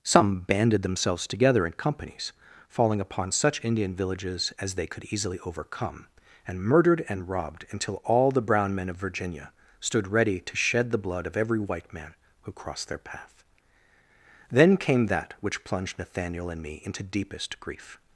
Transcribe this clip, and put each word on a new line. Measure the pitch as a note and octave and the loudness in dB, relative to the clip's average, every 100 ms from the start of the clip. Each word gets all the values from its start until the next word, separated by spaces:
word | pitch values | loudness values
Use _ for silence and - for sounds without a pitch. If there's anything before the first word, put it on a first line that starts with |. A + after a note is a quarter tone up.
Some | - - G2+ F#2+ | 6 6 6 0
banded | F2+ G2 A#2 G#2+ | 0 2 4 4
themselves | F#2+ F#2 G#2 F2 - | 0 0 0 -2 -4
together | G2+ B2+ A#2+ | 2 4 4
in | E2+ | 2
companies, | - D3+ C#3+ D2 - - _ - - _ | -2 -4 -4 -10 -12 -14 _ -20 -20 _
falling | - A2+ G#2 | 0 2 2
upon | F#2+ - F#2 | -2 -4 -2
such | - D3+ - | 0 0 0
Indian | A#2 A2+ F#2+ | -2 0 0
villages | F#2 F#2+ F#2+ F#2 F2+ - - | -2 -4 -2 -4 -4 -6 -4
as | G2 | -6
they | F#2 D#2+ | -4 -6
could | - | -8
easily | - G#2+ F#2 F2+ | -6 -4 -4 -4
overcome, | F2+ D#2+ - - G#2+ - - _ _ - - | -8 -8 -10 -6 -6 -6 -20 _ _ -16 -10
and | F#2 | -4
murdered | G2+ B2 E3+ E3+ - | 4 6 6 2 0
and | G2 F2+ | -6 -2
robbed | F#2 D#2 D#2+ - | -4 -4 -12 -12
until | F#2+ - F#2+ | -6 -4 -4
all | - A#2 C3+ | 2 4 6
the | C3 | 2
brown | G#2+ G#2+ G2 | 4 2 2
men | G2 F#2 | -2 -4
of | F2+ | -4
Virginia | G2 F#2 F#2 D2+ D2 _ _ _ | -6 -4 -6 -8 -12 _ _ _
stood | - A#2 F#2+ | -2 0 2
ready | A2 G#2+ F2+ | 2 4 0
to | - | -4
shed | - - A#2+ B2 | -2 0 0 0
the | A2+ | -2
blood | G2 F2+ E2+ | -2 -4 -2
of | G#2+ | -2
every | A2 A2 | 0 0
white | G2+ E2+ - | 0 -6 -8
man | F2 D#2 - _ _ | -14 -14 -20 _ _
who | - | -16
crossed | - - D#2 - | -12 -10 -10 -8
their | D#2+ | -10
path. | - - - _ _ _ _ _ _ _ _ _ - - - | -10 -14 -16 _ _ _ _ _ _ _ _ _ -20 -20 2
Then | B2 E3+ | 8 8
came | F#3+ - B2+ G#2+ | 8 4 2 4
that | F2+ - - | 0 -2 -6
which | G2+ - | -4 -6
plunged | - F#2+ F#2 - | -4 -4 -4 -8
Nathaniel | E2+ - F2 E2+ F2 | -6 -4 -4 -4 -6
and | E2 | -6
me | D#2 D#2 | -8 -10
into | G2+ - | -10 -8
deepest | G2 G2+ F#2+ - - - | -4 -4 -4 -8 -10 -10
grief. | - - - - _ | -10 -12 -16 -20 _